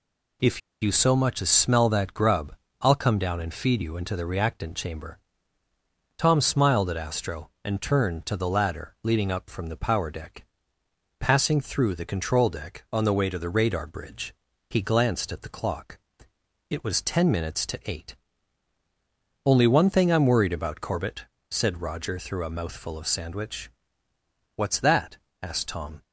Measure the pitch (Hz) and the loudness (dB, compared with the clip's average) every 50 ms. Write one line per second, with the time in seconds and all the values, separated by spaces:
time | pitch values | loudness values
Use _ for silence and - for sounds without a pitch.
0 | _ _ _ _ _ _ _ _ 131 120 - - _ _ _ _ 110 104 95 - | _ _ _ _ _ _ _ _ 0 0 0 0 _ _ _ _ -2 0 2 2
1 | - 131 131 131 131 127 - - 95 87 - - - - 123 120 120 113 107 101 | 4 4 4 4 2 0 -2 -4 -2 2 2 2 4 4 4 6 6 4 4 2
2 | 98 - _ - 107 110 101 80 78 71 - _ _ _ _ _ - 131 139 - | 0 -2 _ 2 2 2 2 2 -2 -8 -14 _ _ _ _ _ 2 2 2 4
3 | - 127 110 98 92 90 87 85 82 82 - - - 131 123 107 87 78 80 87 | 2 2 2 2 0 -2 -2 -4 -6 -8 -8 -2 0 0 0 0 -2 -4 -4 -6
4 | 85 - 104 87 85 85 90 95 104 113 - _ 90 80 - - - 90 80 78 | -4 -4 -4 -4 -4 -2 0 0 0 0 -2 _ -10 -8 -8 -8 -6 -6 -8 -8
5 | - - - _ _ _ _ _ _ _ _ _ _ _ _ _ _ _ _ _ | -10 -12 -16 _ _ _ _ _ _ _ _ _ _ _ _ _ _ _ _ _
6 | _ _ _ - - 165 165 151 135 - - 139 143 143 131 107 95 90 85 80 | _ _ _ 2 4 4 4 4 4 2 2 4 4 4 4 2 2 0 -2 -4
7 | 80 78 - - - - 85 80 78 _ _ _ _ 104 101 95 - - 143 143 | -6 -6 -8 -8 -8 -8 -8 -8 -12 _ _ _ _ -4 -4 -4 0 0 2 2
8 | 120 92 82 80 - - 107 87 92 90 92 101 101 92 80 76 - - _ _ | 2 2 -2 -4 -4 -6 -4 -2 -2 0 0 0 0 0 -2 -6 -12 -14 _ _
9 | - 113 113 110 101 98 92 92 - - - - 85 80 82 - - - 113 104 | -2 0 0 2 0 0 -2 -4 -6 -10 -10 -10 -8 -8 -8 -6 -2 0 0 0
10 | 85 78 - - 76 - _ - _ _ _ _ _ _ _ _ _ _ _ _ | -2 -4 -8 -10 -12 -14 _ -20 _ _ _ _ _ _ _ _ _ _ _ _
11 | _ _ _ _ - - 135 139 - - 156 147 - - - - 131 104 90 80 | _ _ _ _ 2 2 2 2 2 2 0 0 0 -2 0 0 2 2 0 -4
12 | 85 - 101 95 - - 127 123 123 107 76 78 80 87 - - _ _ - 110 | -4 -4 -4 -4 -2 2 2 4 4 2 0 -4 -10 -12 -14 -18 _ _ -2 0
13 | 110 107 101 98 98 95 92 85 82 87 87 110 113 117 95 80 78 78 - - | 2 2 2 2 0 0 -2 -4 -6 0 2 2 2 2 0 -2 -6 -6 -10 -12
14 | 80 - - - - - _ _ _ _ _ _ _ _ - 117 101 - 110 113 | -12 -12 -12 -12 -12 -12 _ _ _ _ _ _ _ _ -2 -2 0 2 2 2
15 | 120 117 90 - - - 87 - - - - - - 104 80 - - _ - _ | 2 2 0 -4 -6 -8 -10 -10 -12 -14 -10 -4 -4 -4 -4 -4 -10 _ -20 _
16 | _ _ _ _ - _ _ _ _ _ _ _ _ _ - - - 110 92 - | _ _ _ _ -20 _ _ _ _ _ _ _ _ _ -8 -6 -4 -4 -4 -2
17 | - - - 170 180 175 117 85 80 78 76 - - - - - _ - 87 82 | -4 0 0 2 4 4 2 2 -2 -4 -6 -6 -8 -8 -8 -8 _ -8 -8 -8
18 | - - - _ _ _ _ _ _ _ _ _ _ _ _ _ _ _ _ _ | -10 -18 -20 _ _ _ _ _ _ _ _ _ _ _ _ _ _ _ _ _
19 | _ _ _ _ _ _ _ _ _ 139 135 123 120 117 123 147 180 190 - 185 | _ _ _ _ _ _ _ _ _ 4 6 6 6 6 6 6 4 4 4 4
20 | 185 175 170 160 147 127 123 117 101 90 87 80 - 78 78 - - - - 107 | 4 4 4 4 4 6 6 4 4 2 0 -2 -4 -6 -6 -8 -6 -6 -4 -4
21 | - - - - - _ _ _ _ _ - - - 104 85 85 87 78 78 85 | -4 -6 -8 -10 -18 _ _ _ _ _ -4 -2 0 -2 -2 -2 -6 -6 -6 -6
22 | - - 92 90 - - 98 90 85 80 82 85 85 90 - - - - 80 78 | -6 -6 -6 -6 -6 -6 -4 -4 -4 -4 -4 -6 -6 -6 -8 -10 -10 -10 -10 -8
23 | 76 - - - 82 85 85 101 107 110 - - - - _ _ _ _ _ _ | -4 -4 -4 -4 -4 -8 -8 -8 -8 -8 -10 -14 -14 -16 _ _ _ _ _ _
24 | _ _ _ _ _ _ _ _ _ _ _ - 104 98 - - - 139 165 127 | _ _ _ _ _ _ _ _ _ _ _ -4 -4 -2 -2 2 4 4 4 4
25 | - - - _ _ _ _ _ - 87 82 - - - - 85 76 76 78 73 | 0 -4 -18 _ _ _ _ _ -10 -8 -6 -8 -8 -6 -8 -8 -8 -8 -12 -14
26 | _ _ | _ _